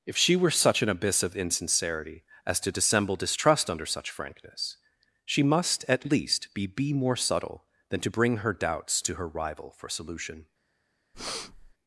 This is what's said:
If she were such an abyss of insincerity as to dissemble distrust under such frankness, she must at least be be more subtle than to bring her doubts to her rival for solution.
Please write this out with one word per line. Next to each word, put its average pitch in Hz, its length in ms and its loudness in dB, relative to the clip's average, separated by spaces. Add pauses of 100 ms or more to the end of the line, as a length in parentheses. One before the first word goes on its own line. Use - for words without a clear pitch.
If - 120 -6
she - 180 4
were 180 160 4
such - 300 4
an 110 80 2
abyss 95 320 2
of 90 140 -2
insincerity 82 880 -2 (220)
as 92 160 0
to 98 100 -2
dissemble 101 440 2
distrust - 540 2
under 80 160 -4
such - 240 -6
frankness, - 680 -10 (480)
she - 180 2
must 156 440 2
at 131 220 2
least 107 460 0
be 101 100 0
be 135 260 -2
more 127 240 2
subtle - 500 -2 (240)
than 95 100 0
to 104 100 -2
bring 117 300 4
her 107 160 0
doubts 80 480 -2
to - 140 -4
her 87 120 -6
rival 78 500 -6
for - 120 -14
solution. 80 600 -10 (1400)